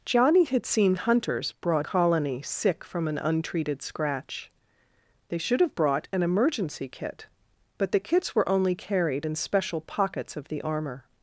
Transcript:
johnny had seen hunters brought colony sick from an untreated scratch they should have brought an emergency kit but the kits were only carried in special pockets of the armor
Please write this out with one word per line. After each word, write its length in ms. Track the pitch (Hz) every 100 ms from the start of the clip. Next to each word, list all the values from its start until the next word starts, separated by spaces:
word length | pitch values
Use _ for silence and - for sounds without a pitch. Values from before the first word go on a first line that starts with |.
johnny 420 | - 240 262 349
had 200 | 330 254
seen 300 | - - 196
hunters 560 | 185 - 240 - 120 - -
brought 260 | 175 156
colony 580 | 143 185 175 165 143 131
sick 420 | - - 202 -
from 240 | - 175 160
an 120 | 147
untreated 640 | 151 165 - 170 151 139
scratch 680 | - - 151 135 - - - _ _ _ _ _ _ _ _
they 80 | 170
should 240 | - 247
have 140 | 349
brought 340 | - 151 139 -
an 100 | 185
emergency 680 | 175 180 269 285 156 - 135
kit 380 | - - - - _ _ _ _ _
but 160 | 190
the 80 | 196
kits 340 | - 359 -
were 140 | - -
only 260 | 190 185
carried 520 | 180 - 196 165 135
in 100 | 156
special 460 | 156 - 196 - 160
pockets 560 | - - 190 - - 151
of 100 | 135
the 140 | 151
armor 460 | 151 156 151 127 _ _